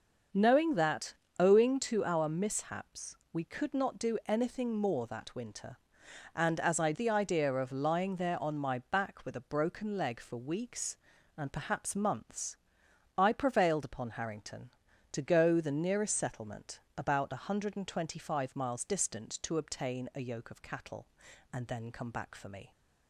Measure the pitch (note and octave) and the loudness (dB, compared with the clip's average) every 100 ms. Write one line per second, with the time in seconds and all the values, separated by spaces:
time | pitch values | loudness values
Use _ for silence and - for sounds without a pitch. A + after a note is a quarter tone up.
0 | _ _ _ G3 A3 C4+ E4 G#3+ D#3 B2+ | _ _ _ 4 8 8 6 4 2 2
1 | - - _ - F#3 G#3 B3 C4+ - G#3+ | -6 -14 _ 4 8 10 8 2 0 0
2 | - E3+ D#3 D#3+ G#3 - - G#2 - - | 2 2 2 0 -2 -4 -6 -10 -10 -14
3 | - - _ E3 E3 - D4 C4+ C4 - | -16 -16 _ -6 -6 -4 -2 0 -2 0
4 | A#3 A3 - A3 B3 - A#3+ G#3+ G3+ C#3+ | -2 -2 0 0 0 -2 -2 0 2 0
5 | A#2 A2+ - B2 A2+ - A#2 A#2+ _ _ | -2 -8 -8 -10 -10 -12 -16 -16 _ _
6 | - - - - E3 E3 F3 D#3+ D#3+ D#3+ | -20 -20 -12 0 0 2 0 2 0 2
7 | A#3 G#3 G3+ E3+ C#3+ C3 C3 C3+ D3 E3+ | 0 0 2 2 2 0 -2 0 0 2
8 | F#3+ F#3 F3+ F3 D3+ D3+ C#3 B2+ - G3 | 0 -2 -2 -2 -2 -2 -2 -4 0 0
9 | G3 - - B2 - D3 D#3+ - G#3+ G3+ | 0 -8 -10 -10 -4 0 0 -2 -6 -2
10 | C#3+ A#2 - A#2+ B2+ F3+ B3 - - - | -2 -4 -10 -10 -4 -6 -6 -6 -8 -8
11 | _ _ _ - C#3 D#3 - G#3 - G3 | _ _ _ -8 -6 -6 -4 -4 -2 0
12 | G#3 A#2+ - - - - _ _ _ _ | 0 0 -6 -10 -10 -12 _ _ _ _
13 | _ - G3 A#3+ C#4 A#3 F3 D#3 - - | _ 4 4 4 2 4 4 4 -2 -8
14 | A#2 A2+ A2+ G#2+ - A2 A#2+ _ _ _ | -8 -4 -6 -6 -12 -14 -16 _ _ _
15 | _ - C3+ E3+ E3 E3+ D#3 C#3+ F3+ G3+ | _ -6 4 6 8 6 2 0 0 0
16 | G#3 - B2+ - G#2+ G#2 - - _ - | 0 0 -2 -4 -10 -10 -12 -16 _ -6
17 | C#3+ C#3 C#3 B2+ - G3+ G#3 G3+ F#3 - | 0 0 0 -6 -2 -2 -2 -6 -6 -4
18 | E3 D#3 - D3+ C3 C#3 B2+ A#2+ - F#3+ | -6 -8 -4 -2 -2 -4 -4 -4 -4 -2
19 | - G#2 A2 - - D#3+ D3+ - C3+ B2+ | -2 -4 -10 -10 -2 -2 -2 -6 -4 -4
20 | B2+ C#3+ B2 A2+ - - - - - G#2 | -6 -8 -6 -8 -10 -18 -12 -12 -10 -14
21 | - _ - - _ B2+ A#2+ A#2+ A2+ - | -14 _ -20 -20 _ -10 -6 -6 -8 -8
22 | A#2+ A2+ - - G2+ G2 B2 _ _ _ | -8 -8 -10 -14 -14 -14 -18 _ _ _